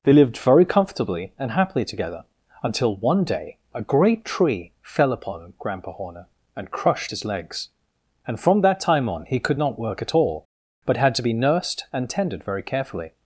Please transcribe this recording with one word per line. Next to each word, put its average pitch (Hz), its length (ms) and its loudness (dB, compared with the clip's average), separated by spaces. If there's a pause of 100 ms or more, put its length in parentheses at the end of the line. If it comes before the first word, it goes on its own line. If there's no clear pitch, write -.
They 139 100 6
lived 139 260 8
very 143 260 6
comfortably 98 720 -2
and 127 140 -6
happily 185 320 0
together 85 400 -8 (400)
until 113 320 0
one 143 280 0
day 78 340 -6 (160)
a 120 80 -6
great 202 420 2
tree 110 480 -2 (100)
fell 139 300 0
upon 90 460 -10
Grandpa 95 340 -8
Horner 87 360 -12 (280)
and 101 160 -12
crushed - 400 -2
his 107 160 -10
legs; 95 440 -8 (560)
and 117 140 -6
from 196 220 4
that 190 180 2
time 139 300 2
on - 160 -6
he 127 140 -2
could 143 200 -2
not 143 200 -2
work 110 240 -4
at - 120 -6
all, 110 320 0 (380)
but - 120 2
had 131 200 4
to 123 60 -4
be 117 100 0
nursed 135 600 -2
and 127 160 -4
tended 180 360 -4
very 98 180 -4
carefully. 95 500 -6 (180)